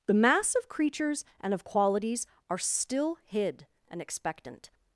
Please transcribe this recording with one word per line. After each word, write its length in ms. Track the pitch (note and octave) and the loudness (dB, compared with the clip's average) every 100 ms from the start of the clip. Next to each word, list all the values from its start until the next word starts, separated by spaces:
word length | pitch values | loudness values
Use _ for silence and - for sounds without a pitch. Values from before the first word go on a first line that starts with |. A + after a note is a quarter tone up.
| - | 4
The 60 | |
mass 420 | G#3 A#3 D4+ G#4+ | 4 6 4 2
of 120 | B4+ - | -2 -2
creatures 560 | - D4+ - D4+ D4 - _ | -2 -2 0 -2 -4 -8 _
and 140 | F#3+ | -4
of 100 | F#3+ | -4
qualities 640 | - G#3 G3 G3+ A3 A#3 - _ _ | 0 2 4 2 -2 -4 -8 _ _
are 80 | F3+ | -4
still 600 | - - - C4 D#4 E4 | -2 -2 -2 -2 -2 -4
hid 440 | _ G#3 G3 C3 D3 _ _ | _ -2 -2 -4 -20 _ _
and 120 | E3+ | -12
expectant. 680 | D#3+ - D#3+ - B2+ B2 - _ _ | -10 -6 -6 -8 -14 -18 -20 _ _